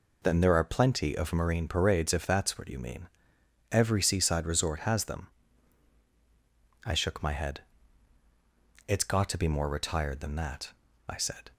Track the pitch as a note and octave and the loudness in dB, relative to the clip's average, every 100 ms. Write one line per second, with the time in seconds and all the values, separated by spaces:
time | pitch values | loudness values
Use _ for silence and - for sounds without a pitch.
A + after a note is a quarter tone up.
0 | _ _ F#2 E2+ F2+ E2 E2 - B2+ B2 | _ _ 0 4 6 4 2 2 2 2
1 | D2+ - D#2+ E2+ E2+ E2+ E2 F2 G2 F2+ | -2 -2 -2 0 0 -2 -2 2 4 4
2 | E2 E2+ - F#2+ - - - C2 A#1+ - | 2 0 2 0 0 -6 -12 -10 -10 -10
3 | F2 _ _ _ _ _ _ A2 A2+ G#2+ | -16 _ _ _ _ _ _ 2 4 2
4 | - G2 - E2+ E2 E2 E2+ D2+ - A2 | 2 2 0 0 0 0 0 -2 -2 -2
5 | - - G2 _ _ _ _ _ _ _ | -2 -10 -12 _ _ _ _ _ _ _
6 | _ _ _ _ _ _ _ _ - E2 | _ _ _ _ _ _ _ _ -2 -2
7 | - - D2+ C#2+ C#2+ C2+ _ _ _ _ | -2 -2 -4 -2 -4 -6 _ _ _ _
8 | _ _ _ _ _ _ _ - - G2+ | _ _ _ _ _ _ _ -20 -4 -2
9 | - F#2+ G2 F2+ E2 D2 D2 C#2+ - E2 | 2 0 0 0 0 2 0 -2 -2 -2
10 | C#2+ C2+ D2 D2 D#2 - - - _ _ | -2 -4 -6 -4 -6 -8 -14 -16 _ _
11 | - - - - - | -14 -6 -6 -6 -18